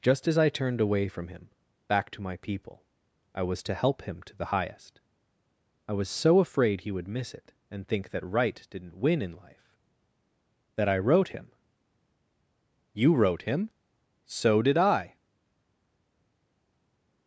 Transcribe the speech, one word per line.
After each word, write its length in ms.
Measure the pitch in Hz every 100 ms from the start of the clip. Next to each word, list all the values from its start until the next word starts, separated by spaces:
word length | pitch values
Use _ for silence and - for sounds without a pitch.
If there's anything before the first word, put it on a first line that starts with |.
Just 260 | - - -
as 100 | 156
I 120 | 156
turned 320 | - 131 120
away 260 | 107 104 98
from 220 | - 90
him, 220 | 90 - _ _ _ _
back 240 | 101 -
to 100 | -
my 160 | 95 90
people, 460 | - 98 - - _ _ _ _ _
I 80 | -
was 200 | 92 90
to 100 | -
help 280 | 95 127 139
him 200 | - 87
to 120 | - -
the 200 | 87
highest. 480 | 98 90 - - _ _ _ _ _ _ _ _ _ -
I 60 |
was 160 | 101 98
so 300 | - 160 185
afraid 420 | 175 - 117 98
he 100 | 104
would 160 | 95 87
miss 260 | 117 120
it 200 | - _ _ _
and 160 | 101 92
think 240 | 104 95
that 120 | 92
Right 420 | 90 107 123 - -
didn't 280 | 95 87 82
win 260 | 131 170
in 80 | 92
Life, 460 | 82 - - _ _ _ _ _ _ _ _ _ _ _
that 140 | - 101
I 100 | 98
wrote 300 | 101 175 185
him" 220 | - - _ _ _ _ _ _ _ _ _ _ _ _ _ _
"You 220 | 101 131
wrote 280 | 147 98 85
him? 280 | - 143 220 _ _ _ _ _
So 380 | _ - 113 107
did 160 | 123 143
I" 380 | 196 139 87 _ _ _ _ _ _ _ _ _ _ _ _ _ _ _ _ _ _ _ _ _